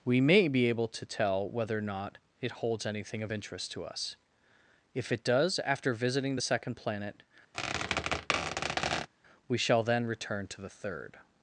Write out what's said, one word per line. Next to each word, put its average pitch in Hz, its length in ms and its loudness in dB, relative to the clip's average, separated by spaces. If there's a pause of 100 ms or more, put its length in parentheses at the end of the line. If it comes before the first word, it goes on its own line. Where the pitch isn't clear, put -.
We 127 160 4
may 170 280 6
be 127 200 4
able 117 200 2
to - 180 -10
tell 98 440 0
whether 110 280 -2
or 107 40 -2
not 101 360 -6 (240)
it 120 100 -2
holds 113 340 -4
anything 107 360 -4
of 110 120 -4
interest 101 420 -6
to 92 100 -6
us. - 320 -8 (800)
If 127 160 -4
it 120 120 0
does, 143 420 4
after 135 280 0
visiting 127 440 0
the 123 60 -2
second 120 360 0
planet, 104 480 -6 (2250)
we 120 100 2
shall 117 260 6
then 117 220 2
return 107 420 -4
to - 140 -12
the 95 80 -10
third. 78 480 -10 (240)